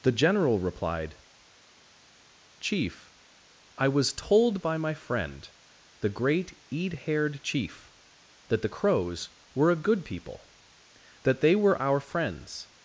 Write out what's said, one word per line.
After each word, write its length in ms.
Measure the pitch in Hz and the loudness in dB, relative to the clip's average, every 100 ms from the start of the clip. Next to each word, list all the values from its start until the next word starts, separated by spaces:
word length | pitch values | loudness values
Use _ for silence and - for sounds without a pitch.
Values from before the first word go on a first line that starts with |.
The 80 | 131 | 2
general 480 | 113 156 208 151 107 | 4 2 4 4 2
replied, 580 | 90 - 85 82 80 - - _ _ _ _ - - _ - _ _ _ _ - | 0 -2 -2 -2 -6 -10 -20 _ _ _ _ -20 -20 _ -20 _ _ _ _ -10
Chief, 520 | - - 98 - - _ _ _ _ - _ - | -4 -2 -2 -6 -20 _ _ _ _ -20 _ -2
I 120 | 135 | 0
was 260 | 139 139 | 2 0
told 480 | - - 208 240 190 | -4 2 4 4 0
by 160 | 165 160 | -4 -2
my 160 | 156 | -4
friend, 560 | 151 - 120 78 69 - _ _ - - - | -6 -4 -2 -2 -8 -18 _ _ -20 -20 -4
the 100 | 107 | -4
great 520 | 101 127 165 180 - _ | -2 0 0 -4 -14 _
Eed 240 | 147 185 | -6 -6
haired 480 | 160 - 151 151 143 | -6 -4 -2 -2 -4
Chief, 500 | - 147 90 - - - _ _ _ - - | -4 -4 -4 -10 -20 -20 _ _ _ -20 -2
that 120 | 113 | 0
the 60 | 107 | 0
Crows 680 | - 202 143 87 85 - - - 131 | 0 2 2 0 -6 -10 -16 -10 0
were 160 | 160 | 2
a 120 | 170 | 2
good 200 | 180 214 | 2 0
people; 420 | - 87 - - - _ - _ _ - - - | -2 -10 -10 -16 -18 _ -20 _ _ -20 -20 -2
that 160 | - 131 | 0 4
they 160 | 151 208 | 4 4
were 260 | 202 - | 4 2
our 180 | 135 139 | 2 0
friends. 680 | - 175 143 76 - - - _ | 0 -4 -4 -6 -12 -16 -16 _